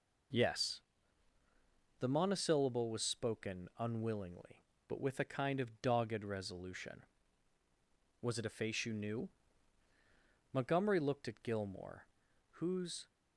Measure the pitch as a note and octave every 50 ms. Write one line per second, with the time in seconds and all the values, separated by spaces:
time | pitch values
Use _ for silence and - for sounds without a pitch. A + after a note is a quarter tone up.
0 | _ _ _ _ _ _ A#2+ A#2 A#2 F2 D2 - - - - - _ _ _ _
1 | _ _ _ _ _ _ _ _ _ _ _ _ _ _ _ _ _ _ _ _
2 | - B2 C3+ D3+ F3+ G3+ G3 - - - D#3+ C#3+ C#3 C3 A#2+ B2 A#2 A2+ A2 G#2
3 | - - - - - A#2 A2 - - G2+ F#2 F2+ F2+ - _ - A#2 A#2 A#2 A2+
4 | A2 A2+ A2 G#2 F#2+ F2 F2 F#2+ - - - - _ _ _ _ _ - - -
5 | - C#3 B2+ - C#3 - - - C#3 C#3 C#3 C3+ B2+ A2+ A2 - - B2+ A#2+ A#2+
6 | A#2 A2 A2+ G#2 G2+ G2+ G2+ F#2+ F#2 - F#2 F2 F2+ F#2 F2+ - - - - -
7 | - _ _ _ _ _ _ _ _ _ _ _ _ _ _ _ _ _ _ _
8 | _ _ _ _ - A#2+ A2+ A#2 G#2+ A2 - - A2+ A2 G#2+ - - A#2+ A2 G#2
9 | G#2 G#2 G#2+ A#2+ F#3 G3 _ _ _ _ _ _ _ _ _ _ _ _ _ _
10 | _ _ - _ _ _ _ _ _ _ - C3 B2 - E3 F3 G3+ G#3 G3+ F3
11 | D3 C#3+ C3+ - - B2 G#2+ - - B2 A2+ G#2+ G#2 G2+ F#2 - F2+ - - F#2+
12 | - _ _ _ _ _ _ _ _ _ _ - D#3+ F3+ F#3 F#3 F3+ E3+ - -
13 | - _ _ _ _ _ _